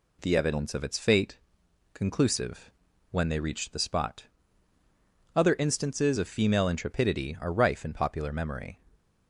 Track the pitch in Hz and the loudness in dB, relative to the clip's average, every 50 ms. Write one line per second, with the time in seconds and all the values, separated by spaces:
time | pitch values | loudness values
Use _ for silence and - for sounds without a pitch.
0 | _ _ _ _ - 92 87 80 73 82 73 73 76 - - 73 71 67 - - | _ _ _ _ 0 2 2 4 2 2 0 0 -4 -4 -6 -6 -6 -6 -8 -2
1 | - - 110 98 - - - _ _ _ _ _ _ _ _ _ _ _ _ - | 2 4 4 4 4 0 -8 _ _ _ _ _ _ _ _ _ _ _ _ -4
2 | 101 95 - - 143 117 - - 62 62 - - - - _ _ _ _ _ _ | -4 -2 2 2 2 2 2 -2 -4 -8 -8 -14 -20 -20 _ _ _ _ _ _
3 | _ _ - 92 85 82 78 78 78 78 73 - - - - 76 - - - 87 | _ _ 0 0 0 2 0 0 -2 -2 -4 -4 -8 -8 -6 -6 -6 -2 -2 -2
4 | 71 - - - - _ _ _ _ _ _ _ _ _ _ _ _ _ _ _ | -2 -2 -6 -12 -20 _ _ _ _ _ _ _ _ _ _ _ _ _ _ _
5 | _ _ _ _ _ _ _ 165 165 170 156 - 143 151 - - - 143 - - | _ _ _ _ _ _ _ 4 4 4 4 4 2 0 0 -2 -4 -6 -2 0
6 | 143 143 139 110 87 - - - 110 107 104 104 95 90 87 82 - - - - | 0 2 2 0 -2 -2 0 2 2 4 4 4 2 2 0 -2 -4 -6 -2 0
7 | 127 107 82 - 67 69 78 92 - 87 85 104 123 92 - - - 78 78 - | 0 0 0 -2 -4 -6 -8 -6 -6 -4 2 2 2 2 2 -2 -8 -10 -4 -2
8 | 76 71 - 80 73 73 73 80 82 76 69 64 50 50 - _ _ - _ _ | -4 -2 -2 -4 -6 -4 -4 -4 -4 -4 -6 -8 -10 -12 -16 _ _ -20 _ _
9 | _ _ _ _ _ | _ _ _ _ _